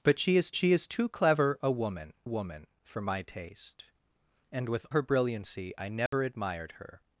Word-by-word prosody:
But 145 -1 +5
she 185 0 +5
is 175 -1 +2
she 180 -1 +5
is 170 -1 +2
too 235 -1 +1
clever 150 - +4
a 135 - +3
woman 95 -11 -4
woman 95 -10 -7 0.2
for 115 - -9
my 95 -1 -2
taste; - - -13 0.7
and 125 -2 -4
with 115 0 -3
her 155 +1 +3
brilliancy, 120 -8 0
I 95 +1 -7
never 125 +5 0
admired 95 -10 -5
her." - - -17
120 Hz, 175 wpm, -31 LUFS, 95-145 Hz, 0.7 s, But